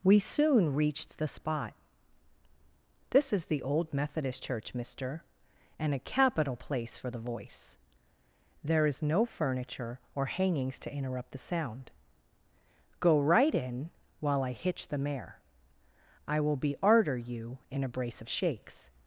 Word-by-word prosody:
We 195 +2 +9
soon 220 - +5
reached 150 +1 -1
the 155 - 0
spot. 150 -6 -3 1.4
"This 270 +1 +5
is 190 -6 +1
the 150 -3 -1
old 155 +4 -1
Methodist 145 -2 -2
church, 120 -3 -5
mister, 130 +5 -6 0.5
and 155 -1 0
a 140 - 0
capital 155 - +2
place 120 -1 -4
for 125 - -5
the 120 0 -8
voice. 120 -1 -7 0.8
There 155 0 +3
is 145 -1 0
no 165 +10 +3
furniture 125 - -4
or 135 -1 0
hangings 145 -6 0
to - - -8
interrupt 130 -3 -5
the 135 - -8
sound. 130 -8 -3 1.1
Go 160 -4 +6
right 200 - +5
in, 130 +5 -3 0.3
while 140 -2 +1
I 125 - -2
hitch 180 +8 -3
the 145 - -2
mare; 140 -2 -4 0.9
I 150 +1 +1
will 150 -1 +1
be 145 +1 -1
arter 205 - +6
you 120 +1 -7
in 135 0 -2
a 135 - 0
brace 125 -1 -4
of - - -10
shakes." 65 - -2
145 Hz, 150 wpm, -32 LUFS, 130-160 Hz, 1.4 s, We